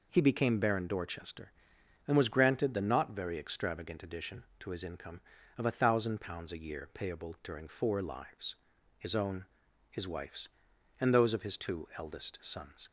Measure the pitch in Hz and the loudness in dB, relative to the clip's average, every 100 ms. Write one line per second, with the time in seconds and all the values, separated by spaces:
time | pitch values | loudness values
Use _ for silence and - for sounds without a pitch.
0 | _ 175 139 - 131 110 107 98 90 98 | _ 6 6 6 2 4 4 2 0 -2
1 | 87 - - - 104 _ _ _ _ _ | -2 -6 -10 -14 -16 _ _ _ _ _
2 | - 143 120 131 131 131 139 110 101 127 | 2 4 6 6 6 6 0 2 4 2
3 | - 98 90 82 73 - 95 82 80 82 | 2 -4 -4 -4 -6 -4 -4 -4 -8 -10
4 | 85 82 - - - _ - 87 87 90 | -10 -8 -8 -10 -16 _ -8 -6 -6 -10
5 | 85 85 - - - - 117 - 120 113 | -14 -14 -18 -20 -18 -4 -4 2 4 4
6 | 110 107 - 85 82 85 80 73 69 - | 0 -4 -6 -10 -8 -8 -8 -8 -10 -8
7 | 98 82 85 80 - 78 78 - 120 101 | -6 -6 -8 -10 -10 -10 -12 -2 0 0
8 | 87 65 69 _ - - _ _ _ _ | -2 -8 -12 _ -12 -12 _ _ _ _
9 | - 110 98 95 98 _ _ _ _ - | -2 0 0 -4 -8 _ _ _ _ -8
10 | 92 78 69 - - _ _ _ _ _ | -4 -6 -6 -10 -12 _ _ _ _ _
11 | 127 123 117 107 104 - - 85 78 - | 4 6 6 2 -2 -6 -4 -4 -6 -10
12 | 80 78 - - - - 76 - - | -8 -8 -10 -8 -8 -8 -10 -18 -20